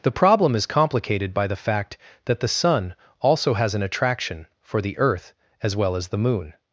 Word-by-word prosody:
The 135 - +2
problem 185 - +5
is 105 -3 +1
complicated 110 -10 0
by 100 +1 0
the 100 - -4
fact 105 0 -3 0.3
that 120 -1 0
the 125 - -1
sun 120 - +1 0.2
also - - +3
has 110 -2 0
an 105 - -1
attraction 100 - -2 0.2
for 110 - -3
the 100 -1 -6
earth - - 0 0.3
as 105 -3 -2
well 95 -3 0
as 90 0 -6
the 100 - -4
moon. 105 -9 -1
105 Hz, 195 wpm, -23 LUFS, 100-125 Hz, 0.3 s, problem